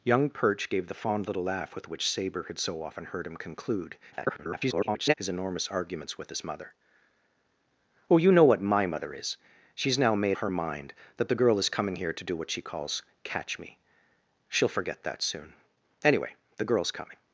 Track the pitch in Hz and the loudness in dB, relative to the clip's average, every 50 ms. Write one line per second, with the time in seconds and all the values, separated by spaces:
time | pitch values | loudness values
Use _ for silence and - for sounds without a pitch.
0 | _ 120 120 127 143 147 - - - 107 104 101 - - 107 95 90 87 98 - | _ 6 6 6 4 2 0 2 2 2 2 2 -2 -2 -2 -2 -2 -4 -12 -4
1 | - 113 104 107 98 107 98 95 90 92 95 92 80 - - - - - 80 - | -2 0 0 0 -2 -2 -4 -2 -2 -2 -4 -4 -6 -8 -10 -14 -10 -10 -8 -4
2 | - - - 113 95 92 87 90 80 - 85 - - - 87 80 80 76 - - | -4 -2 -2 -2 -4 -4 -4 -6 -8 -8 -8 -6 -6 -6 -6 -6 -8 -8 -10 -10
3 | 82 - - 90 82 82 82 80 - 87 80 - - - 117 98 82 73 - _ | -12 -8 -8 -8 -8 -8 -10 -10 -12 -12 -12 -8 -4 -2 -2 -2 -2 -6 -14 _
4 | - - - - - - - - 73 80 - - - 131 - - - - 107 - | -20 -14 -12 -6 -4 -4 -6 -4 -8 -8 -6 -2 -2 -2 0 0 0 -2 -2 -2
5 | - 143 147 - 98 95 90 90 92 95 90 85 - - 101 92 90 82 92 80 | 0 0 0 0 0 -4 -4 -2 -2 -4 -4 -4 -4 -2 -2 -4 -2 -2 -6 -8
6 | 71 69 - - 76 - 80 - - 82 76 76 87 - _ _ _ _ _ _ | -8 -10 -10 -12 -12 -10 -10 -8 -6 -8 -8 -8 -10 -16 _ _ _ _ _ _
7 | _ _ _ _ _ _ _ _ _ _ _ _ _ _ _ _ _ _ _ _ | _ _ _ _ _ _ _ _ _ _ _ _ _ _ _ _ _ _ _ _
8 | _ _ 175 165 160 190 185 175 160 143 110 87 98 101 104 101 101 90 80 73 | _ _ 6 8 8 8 10 10 10 8 8 6 4 2 4 4 2 0 -2 -4
9 | 76 73 71 67 - - - _ _ _ _ _ _ _ _ - - 139 127 135 | -6 -8 -10 -8 -8 -10 -10 _ _ _ _ _ _ _ _ -4 -2 -2 0 2
10 | 135 113 110 101 104 101 95 - 110 98 92 87 82 80 73 73 69 69 - - | 2 2 2 2 2 0 0 0 -2 -2 -2 -2 -4 -4 -6 -8 -12 -14 -18 -20
11 | - - _ - 117 - 127 110 127 120 110 101 90 - - - 104 98 92 85 | -20 -20 _ -6 -2 -2 0 4 4 4 4 4 0 -2 -2 -2 -2 -2 -2 -4
12 | 92 85 82 - 87 87 90 80 80 - - - - - - 80 73 73 - - | -4 -6 -6 -6 -4 -4 -4 -4 -4 -6 -8 -8 -8 -8 -8 -6 -6 -6 -8 -8
13 | - _ _ _ _ - - 85 - - - - 85 - - _ _ _ _ _ | -10 _ _ _ _ -8 -6 -6 -6 -6 -10 -10 -12 -18 -18 _ _ _ _ _
14 | _ _ _ _ _ _ _ _ _ _ - - 127 110 - 101 90 82 - _ | _ _ _ _ _ _ _ _ _ _ 0 2 2 2 0 -2 -4 -4 -8 _
15 | - 78 - - - - - 80 73 80 - _ _ _ _ _ _ _ _ _ | -6 -8 -6 -4 -6 -6 -6 -8 -14 -16 -20 _ _ _ _ _ _ _ _ _
16 | - 147 139 90 64 - - _ _ _ _ - 113 104 120 98 87 - - - | 6 6 6 6 6 -4 -10 _ _ _ _ -6 0 2 2 2 2 0 -6 -8
17 | 78 - - _ _ _ | -12 -12 -16 _ _ _